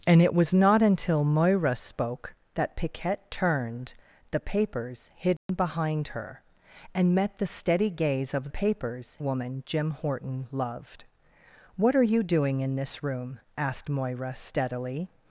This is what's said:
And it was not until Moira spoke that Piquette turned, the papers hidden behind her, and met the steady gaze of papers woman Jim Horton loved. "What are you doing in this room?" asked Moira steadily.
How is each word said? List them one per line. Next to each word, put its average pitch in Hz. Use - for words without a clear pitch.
And 170
it -
was 170
not 196
until 175
Moira 156
spoke -
that -
Piquette -
turned, 127
the 151
papers 127
hidden -
behind 156
her, -
and 180
met 196
the 196
steady 180
gaze 143
of 139
papers 135
woman 131
Jim 156
Horton 131
loved. 127
"What 233
are 262
you 226
doing 143
in 135
this 135
room?" 127
asked 139
Moira 127
steadily. 127